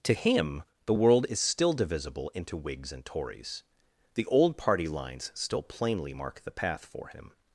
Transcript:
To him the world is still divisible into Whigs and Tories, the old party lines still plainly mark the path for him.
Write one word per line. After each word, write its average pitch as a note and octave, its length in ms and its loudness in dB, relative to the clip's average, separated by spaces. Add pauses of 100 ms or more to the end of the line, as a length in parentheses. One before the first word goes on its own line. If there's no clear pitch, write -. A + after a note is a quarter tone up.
To A#2+ 100 4
him D#2 500 0 (240)
the A2 60 2
world A#2 360 6
is G#2+ 120 -4
still - 320 2
divisible D#2 640 -2
into F2+ 220 -6
Whigs C#2+ 360 -8
and C2+ 120 -12
Tories, - 600 -8 (500)
the A2+ 120 0
old D3+ 300 6
party F2 320 2
lines C2 460 -6
still - 280 -4
plainly F2+ 520 -2
mark C2+ 320 -8
the - 80 -10
path E2+ 340 -4
for - 220 -12
him. C#2 240 -16 (220)